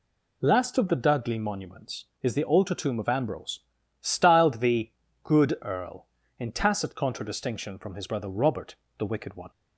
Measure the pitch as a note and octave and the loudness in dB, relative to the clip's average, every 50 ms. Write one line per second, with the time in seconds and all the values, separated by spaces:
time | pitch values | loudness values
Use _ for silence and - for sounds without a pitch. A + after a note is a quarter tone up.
0 | _ _ _ _ _ _ _ _ - C3+ F#3+ A#3+ - - - - G#3+ F3+ E3+ C3 | _ _ _ _ _ _ _ _ 2 4 4 4 2 2 0 -2 0 2 0 2
1 | - D3+ D3 C#3+ A#2 A#2 A#2 A2 G#2+ G#2 G2+ G2 F#2+ F2 F2 - - - - - | 4 2 2 2 0 -2 -2 -2 -2 -4 -4 -6 -10 -12 -16 -18 -16 -14 -14 -16
2 | - _ _ _ - B2 A2 C#3 D3+ - D3+ F#3 G3 - E3+ - - C#3+ B2 A2 | -16 _ _ _ -2 0 0 0 0 4 4 4 4 2 -2 -4 -2 -2 -2 -2
3 | G#2 - B2 C3+ B2+ G#2 F2+ - - - - - _ _ _ _ _ _ _ _ | 0 0 0 0 -2 -4 -6 -8 -8 -10 -12 -12 _ _ _ _ _ _ _ _
4 | - - - - - F3 E3 E3 E3 D#3 A#2+ A2 A#2+ B2 A#2+ A#2 A2 _ _ _ | -8 -6 -2 4 6 6 8 8 6 4 4 2 2 2 2 2 -2 _ _ _
5 | _ _ _ _ _ - D#3 D3+ D3 B2 - - - A2 F#2+ F#2 F2+ - - - | _ _ _ _ _ 4 4 6 6 4 2 -4 -4 -6 -6 -6 -6 -10 -12 -16
6 | _ _ _ _ _ _ _ _ B2 A#2 - - - G#3 G3+ - - C#3+ - - | _ _ _ _ _ _ _ _ -8 -8 -4 0 0 2 2 0 -4 -6 -4 -2
7 | D3 C3 A#2+ - G#2 G#2+ G2+ - - C3 A2 G#2+ - G#2+ F#2+ F#2 - G#2+ F2 G2+ | -2 -2 -2 -4 -8 -8 -8 -6 -6 -6 -8 -6 -10 -12 -12 -12 -12 -12 -10 -10
8 | F#2 - A2 G#2 G2 G2 F#2+ G2+ C3 D#3 D3+ - - - - _ _ _ _ - | -8 -6 -6 -6 -6 -6 -2 0 0 0 0 -2 -10 -12 -18 _ _ _ _ -6
9 | A2 G2 A2 G#2 - G2+ F#2+ F2+ F2 - _ _ _ _ _ | -4 -4 -4 -6 -6 -12 -12 -12 -16 -16 _ _ _ _ _